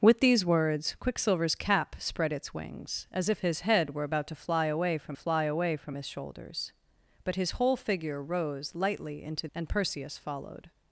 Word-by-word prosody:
With 225 Hz, +2 st, +10 dB
these 250 Hz, -6 st, +7 dB
words, 160 Hz, -3 st, +3 dB
Quicksilver's 190 Hz, -10 st, +2 dB
cap 200 Hz, -1 st, +2 dB
spread 160 Hz, -2 st, 0 dB
its 145 Hz, -, -5 dB
wings, 80 Hz, 0 st, -6 dB
as 185 Hz, +1 st, -1 dB
if 215 Hz, -, +1 dB
his 170 Hz, -3 st, +1 dB
head 180 Hz, -8 st, +4 dB
were 150 Hz, 0 st, -2 dB
about 150 Hz, 0 st, -1 dB
to 160 Hz, -, -8 dB
fly 160 Hz, +1 st, +1 dB
away 165 Hz, +2 st, +1 dB
from 145 Hz, -1 st, -10 dB
fly 160 Hz, +2 st, 0 dB
away 160 Hz, +2 st, +1 dB
from 145 Hz, -1 st, -9 dB
his 140 Hz, -1 st, -7 dB
shoulders; -, -, -7 dB, 0.5 s
but 185 Hz, -, -2 dB
his 185 Hz, -2 st, -1 dB
whole 255 Hz, +1 st, +4 dB
figure 160 Hz, -, -2 dB
rose 150 Hz, -2 st, -3 dB
lightly 175 Hz, -5 st, -2 dB
into 155 Hz, +1 st, -4 dB
and 165 Hz, -2 st, -5 dB
Perseus 150 Hz, -8 st, -1 dB
followed. 145 Hz, -2 st, -9 dB
160 Hz, 180 wpm, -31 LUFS, 150-185 Hz, 0.5 s, With